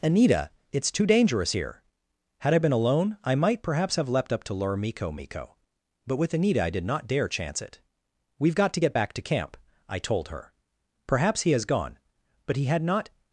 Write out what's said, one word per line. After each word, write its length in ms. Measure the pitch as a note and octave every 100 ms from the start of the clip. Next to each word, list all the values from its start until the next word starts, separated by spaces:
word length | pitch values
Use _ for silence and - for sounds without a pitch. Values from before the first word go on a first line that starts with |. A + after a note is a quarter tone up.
"Anita, 460 | D#3 F#3 A#3+ F2 C#2+ _ _
it's 200 | C#3 -
too 140 | -
dangerous 460 | G#3 A3 A3 A2+ F2
here!" 340 | G2+ C2 - _ _ _ _ _ _
Had 140 | C#3
I 60 | E3
been 120 | D#3+
alone, 460 | A#2+ A#2 C#3+ G3+ G#3
I 100 | C3
might 280 | C3+ F3 A#3+
perhaps 340 | - D3+ F#3+ -
have 100 | C3+
leapt 240 | B2+ -
up 140 | A#2
to 80 | -
lure 240 | F#2+ G2 G2
Miko 340 | A2 - F2
Miko. 460 | D2+ C#2 D#2+ A#1+ _ _ _ _ _ -
But 80 |
with 180 | C3 E3
Anita 300 | E3 G3+ C3+
I 60 | E2+
did 160 | F2+
not 220 | F2 D3 G#2+
dare 200 | C3+ G#2+
chance 340 | - D#2 -
it. 200 | - - _ _ _ _ _ _
"We've 160 | D#3
got 180 | E3+ G3+
to 60 | -
get 160 | D#3
back 200 | A#2+ G#2
to 100 | -
camp," 340 | - C#3+ D2+ - _ _ -
I 120 | F#2+
told 300 | - G#2 D2
her. 220 | D#2+ - _ _ _ _ _ -
"Perhaps 360 | B2+ F3+ G#3+
he 100 | E3+
has 120 | C3
gone" 360 | - C3 C#2 - _ _ _ _ -
But 80 | C3
he 80 |
had 180 | C3+ E3
not. 280 | E3 G3+ - _ _